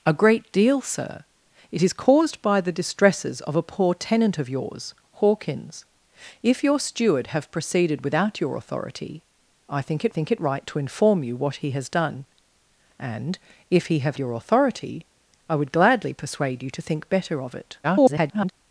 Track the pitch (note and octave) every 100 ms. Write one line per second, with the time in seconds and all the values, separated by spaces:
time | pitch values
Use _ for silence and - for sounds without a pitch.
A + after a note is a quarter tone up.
0 | - D3+ G#3+ A3+ _ F#3 A3+ C#4 - -
1 | - - - _ _ _ _ - F3+ -
2 | - C#4+ D#4+ - G#3+ G3+ F3+ E3+ - -
3 | G3 - - B2+ - D3+ - - F3+ F3+
4 | - A3+ A3 D#3+ B2+ C3 - - - _
5 | _ - G#3 G#3 - C3 D3 - _ _
6 | _ _ - - A3+ B3+ C#4+ C#4+ - -
7 | A#3 C3+ A2+ D#3 - E3 - F3+ F3 C#3+
8 | C#3 D3+ G#3+ - D3 B2+ - - - -
9 | - D#3 _ _ _ _ - C#3+ - D#3
10 | A3+ - D#3 - D#3 C3+ - D3+ C#3 -
11 | G#3+ G3 B2 B2 C#3+ - C#3+ C3+ B2+ F3
12 | D#3 B2+ C#3 _ _ _ _ _ _ _
13 | B2 A2 C3+ F#3 _ _ _ F3 - D#3+
14 | C#3+ C#3 B2+ A#2 - A#3 C#4 - B2 C3+
15 | _ _ _ _ - D#3 D3 E3 G3+ B3+
16 | C#3 - - - C#3 B2+ C3 - - D#3
17 | - F#3+ - D3+ B2+ - - - D3+ F#3+
18 | C4 D3+ D3+ G#3 F#3+ _ _